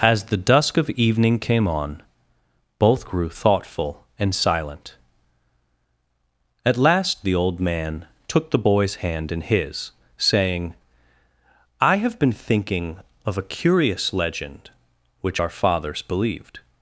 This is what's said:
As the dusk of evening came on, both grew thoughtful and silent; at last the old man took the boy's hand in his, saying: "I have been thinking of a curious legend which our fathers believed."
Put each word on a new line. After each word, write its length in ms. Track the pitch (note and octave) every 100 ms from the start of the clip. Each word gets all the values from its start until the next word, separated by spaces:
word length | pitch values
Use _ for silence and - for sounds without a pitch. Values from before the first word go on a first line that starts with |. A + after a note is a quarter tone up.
As 200 | A2+ A2+
the 120 | - G2
dusk 400 | F2+ C3+ D3+ -
of 120 | D3
evening 480 | B2+ A2+ A2 A2+ A#2
came 300 | - A#2 G2
on, 340 | D#2 D2 D2+ _ _ _ _ _ _ _ _
both 260 | G#2+ B2+
grew 240 | - F2+ E2
thoughtful 800 | - A2 F#2+ - - D2+ - _ _
and 160 | G2+
silent; 640 | - G2 E2 D2 C#2+ - _ _ _ _ _ _ _ _ _ _ _ _ _ _ _ _ _
at 100 | B2+
last 480 | A#2+ C#3+ F3+ F#3 -
the 120 | G2
old 240 | F2+ F#2 F2
man 480 | F2 E2+ D#2+ D#2+ - _ -
took 220 | D#3 D#3+
the 160 | -
boy's 400 | G#2 G2+ G2 -
hand 260 | F2+ D#2+ D#2+
in 120 | E2+
his, 500 | - G#2+ D2 - - _ _ _
saying: 580 | - G#2+ F#2+ F2 E2+ - _ _ _ _ _ _ _ _ _ _
"I 160 | C3+ G3
have 200 | A#3 A3+
been 140 | C#3
thinking 680 | G#2+ - G#2+ G2+ F#2 E2+ E2 - _ -
of 120 | F#2+
a 140 | -
curious 600 | - E3+ F3+ C3+ F2+ -
legend 560 | F#2+ E2+ - C#2+ C#2 - _ _ _ _ _
which 220 | F#2+ F2+
our 100 | E2+
fathers 540 | - F#2+ E2+ D2+ D2
believed." 560 | - F2+ A2+ F2 - - _ _